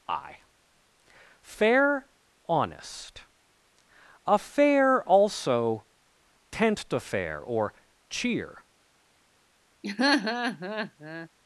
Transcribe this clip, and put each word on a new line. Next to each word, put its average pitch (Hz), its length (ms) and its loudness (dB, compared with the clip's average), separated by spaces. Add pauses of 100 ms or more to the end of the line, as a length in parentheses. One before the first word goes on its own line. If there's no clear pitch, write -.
I 135 300 -8 (1040)
fair, 269 640 2 (400)
honest; - 720 -4 (1040)
a 202 120 4
fair, 269 680 4
also{ 123 800 2 (680)
tent 220 260 2 (120)
to 131 100 -2
fair 82 400 -6
or 107 340 -2 (360)
cheer. 143 540 -6 (2750)